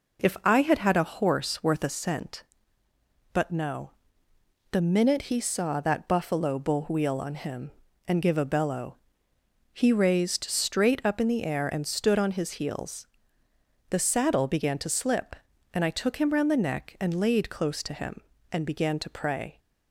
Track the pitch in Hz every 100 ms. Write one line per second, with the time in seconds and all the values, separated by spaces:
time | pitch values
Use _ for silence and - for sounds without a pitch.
0 | _ _ 190 - - 233 294 269 202 180
1 | 160 - 190 139 - - 160 156 143 -
2 | - 151 - - _ _ _ _ _ _
3 | _ _ _ 180 160 170 151 131 139 _
4 | _ _ _ _ _ _ _ 190 170 190
5 | 240 285 - 240 - - 170 147 151 147
6 | - 180 - 165 156 135 139 147 151 160
7 | 147 135 143 147 160 127 139 - _ _
8 | - 175 175 156 135 151 151 127 123 -
9 | _ _ _ _ _ _ _ - 240 220
10 | 185 180 175 - - - - 190 214 262
11 | 214 208 226 233 156 147 143 156 151 -
12 | 214 202 202 190 170 - 143 - - -
13 | - _ _ _ _ _ _ _ _ 185
14 | - 247 277 135 135 160 147 135 160 -
15 | 254 240 - - _ _ _ 185 165 -
16 | 254 - 294 294 294 294 165 139 - -
17 | 180 170 214 233 - - 156 - - 156
18 | - - _ _ _ 170 156 147 156 151
19 | 156 - 147 139 - - _ _ _